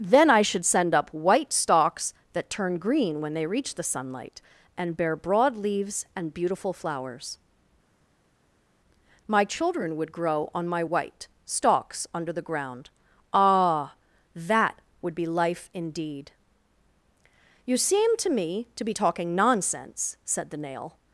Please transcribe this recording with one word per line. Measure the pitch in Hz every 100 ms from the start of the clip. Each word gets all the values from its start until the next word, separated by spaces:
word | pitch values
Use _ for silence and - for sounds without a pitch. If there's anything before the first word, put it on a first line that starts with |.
Then | 190 254 320
I | 226
should | 202 208
send | 170 202 175
up | 160 -
white | 156 165 233 294
stalks | - - 170 156 - - _ _
that | 165 -
turn | - 185 175
green | 190 302 202 151
when | 151
they | 160
reach | 160 233 269
the | - 165
sunlight, | 135 131 131 - - _ _ _
and | - 175 165
bear | 165
broad | 156 170 208 269
leaves | 226 208 202 202 - -
and | - 165
beautiful | 170 175 - 196
flowers. | 175 170 139 131 123 - - _ _ _ _ _ _ _ _ _ _ _ _ _ _ _ _ _ _ -
My | 208
children | 208 - 330 349 165 156
would | 160
grow | 165 170 151 156
on | 175 175
my | 175
white, | 165 160 - _ - _ -
stalks | - 254 151 - - -
under | 175 165
the | 165
ground. | 170 156 135 123 - _ _ _ _
Ah! | 196 196 190 180 156 139 _ _ _ _ 170
that | 165 220 180 - _ _
would | 175
be | 165
life | 165 170 170 175 -
indeed!" | 185 165 156 156 143 143 _ _ _ _ _ _ _ _ _ _ _ _ _
"You | - 247
seem | - 392 453 453
to | 392
me | 247 165 196 240 -
to |
be | 220
talking | 208 190 - 170
nonsense," | 175 226 240 - 143 131 - - - -
said | - 151
the | 147
nail. | 147 131 143 _ _